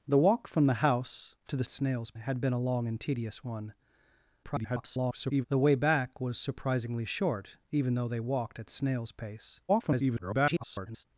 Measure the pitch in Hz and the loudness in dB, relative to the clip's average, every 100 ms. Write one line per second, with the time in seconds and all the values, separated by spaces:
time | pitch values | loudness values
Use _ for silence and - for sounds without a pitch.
0 | - 139 170 233 - 165 143 120 151 123 | 4 6 6 4 0 4 4 6 2 2
1 | 127 - - _ - 135 123 - 139 127 | -2 -12 -14 _ -6 -4 -2 -2 -2 -2
2 | 113 117 113 127 131 123 127 123 117 113 | -6 -8 -4 0 0 2 0 0 0 -2
3 | - 123 110 - 123 113 107 - _ _ | -2 -2 -4 -6 -8 -6 -8 -14 _ _
4 | _ _ _ _ - 143 107 123 - 131 | _ _ _ _ -6 -4 -2 -4 -4 -2
5 | 127 - 139 139 120 135 147 135 147 151 | -2 -2 0 0 2 4 4 4 4 2
6 | 127 - 127 117 - - 139 127 113 117 | 0 -4 -4 -2 -4 -4 0 0 0 -4
7 | 113 - 185 104 - - _ 147 127 123 | -4 0 0 0 -6 -20 _ 0 2 0
8 | 120 117 117 135 113 - 110 - 135 127 | 0 -2 -2 -2 -2 -10 -10 -2 0 0
9 | 113 - 110 110 - - - 214 - 135 | -4 -8 -10 -10 -16 -16 0 2 4 2
10 | 135 117 92 117 147 165 - - 95 110 | 2 0 0 2 2 2 -4 -10 -8 -12
11 | - | -14